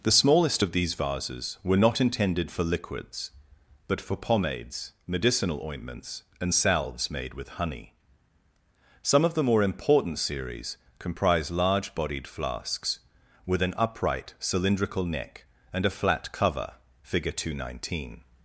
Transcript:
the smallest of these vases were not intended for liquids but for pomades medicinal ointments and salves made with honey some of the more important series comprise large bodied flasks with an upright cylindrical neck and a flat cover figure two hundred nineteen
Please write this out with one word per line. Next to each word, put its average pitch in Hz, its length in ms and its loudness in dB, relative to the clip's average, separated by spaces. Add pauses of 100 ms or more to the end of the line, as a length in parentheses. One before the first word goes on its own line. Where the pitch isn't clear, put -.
the 110 80 2
smallest 151 520 6
of 90 100 2
these 87 220 0
vases 67 680 -4
were 95 220 4
not 117 160 4
intended 95 520 2
for - 120 -2
liquids - 680 -4 (580)
but 95 100 0
for - 160 -4
pomades 71 760 -2 (160)
medicinal 87 520 2
ointments 62 640 -10 (160)
and 87 160 0
salves 71 560 2
made 65 240 -6
with 67 240 -12
honey 71 380 -6 (1040)
some 147 240 4
of 165 80 0
the 160 100 2
more 113 200 6
important 98 560 2
series 62 580 -6 (220)
comprise 87 500 2
large 92 460 0
bodied 71 320 -4
flasks - 720 -6 (480)
with 92 160 2
an 90 120 0
upright 85 640 -2
cylindrical 95 640 0
neck 76 420 -6 (280)
and 92 100 -2
a 98 80 2
flat - 400 -2
cover 71 420 0 (280)
figure 85 300 -2
two - 180 -6
hundred 71 160 -4
nineteen 64 640 -8 (180)